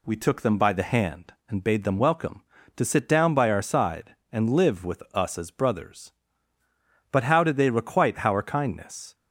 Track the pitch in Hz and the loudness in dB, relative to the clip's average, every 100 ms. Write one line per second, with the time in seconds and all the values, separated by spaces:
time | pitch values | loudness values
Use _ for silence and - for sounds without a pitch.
0 | - 110 - - 117 104 104 92 92 120 | -6 -2 0 0 0 2 2 2 0 0
1 | 92 76 - _ _ 98 110 110 101 98 | 0 -6 -20 _ _ -4 0 0 0 0
2 | 139 160 - - _ _ _ - 123 151 | 0 0 -8 -12 _ _ _ -4 0 0
3 | 131 156 165 139 117 101 - 147 95 80 | 2 2 4 2 2 2 0 -2 -2 -4
4 | - _ _ 113 113 147 180 90 90 87 | -14 _ _ -2 0 2 2 0 -8 -10
5 | - 98 90 - 82 - 131 92 - - | -6 -4 -2 -6 -12 -2 -2 -2 -12 -20
6 | - _ _ _ _ _ _ _ _ _ | -20 _ _ _ _ _ _ _ _ _
7 | _ 135 120 165 165 139 135 117 - - | _ -2 2 4 4 2 2 2 0 2
8 | 147 - 113 101 - 143 139 - - - | 2 2 0 0 -2 -4 -4 -6 -14 -16
9 | - _ _ | -18 _ _